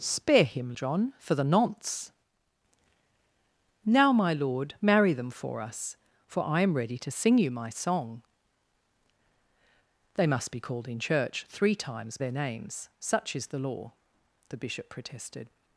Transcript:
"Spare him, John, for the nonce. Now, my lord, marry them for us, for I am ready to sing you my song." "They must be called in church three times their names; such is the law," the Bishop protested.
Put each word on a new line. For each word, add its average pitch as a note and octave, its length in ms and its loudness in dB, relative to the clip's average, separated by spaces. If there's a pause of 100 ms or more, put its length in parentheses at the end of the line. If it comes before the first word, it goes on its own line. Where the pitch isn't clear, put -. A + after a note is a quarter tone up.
"Spare - 440 4
him, B2 280 -6
John, E3+ 480 -2
for - 160 0
the C#3 80 0
nonce. - 680 0 (1700)
Now, C4+ 260 6
my F#3+ 220 4
lord, C#3 480 -2
marry G#3 320 6
them B2 160 -4
for B2 320 -8
us, - 340 -10 (300)
for - 180 -4
I D#3 180 2
am G3 120 4
ready B2 240 -2
to - 140 -8
sing A#3+ 260 4
you D#3 140 4
my A#2 180 -8
song." B2 540 -6 (1900)
"They F3+ 100 4
must C3+ 240 0
be A#2+ 100 -8
called A#2+ 280 -8
in A#2 100 -8
church - 500 -2
three G3+ 280 2
times A2+ 420 -10
their C3 120 -4
names; B2+ 580 -8 (120)
such - 340 -2
is B2+ 140 -8
the C#3+ 100 -8
law," A#2+ 360 -8 (560)
the C3 80 -10
Bishop - 320 -10
protested. - 600 -14 (260)